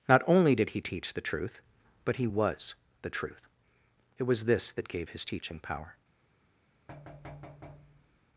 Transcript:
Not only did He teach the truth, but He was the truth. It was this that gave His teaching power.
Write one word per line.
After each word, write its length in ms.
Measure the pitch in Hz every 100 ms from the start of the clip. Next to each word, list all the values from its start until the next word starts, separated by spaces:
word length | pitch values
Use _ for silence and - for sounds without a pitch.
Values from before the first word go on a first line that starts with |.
| -
Not 120 | 131 -
only 280 | 180 165
did 160 | 113 104
He 100 | 107
teach 320 | - 90 -
the 80 | -
truth, 400 | - 76 85 - _ _ _ _
but 120 | - 120
He 100 |
was 500 | 117 101 104 76 - - _ _
the 80 | -
truth. 360 | - 76 - _ _ _ _ _ _ _ _
It 40 |
was 220 | 127 117
this 280 | 110 107 -
that 160 | - -
gave 220 | 90 82
His 140 | 90
teaching 340 | - 87 - 80
power. 400 | - 76 80 - _ _ _ _ _ _ _ _ - - 139 143 143 143 143 - 143 - - _ _ _ _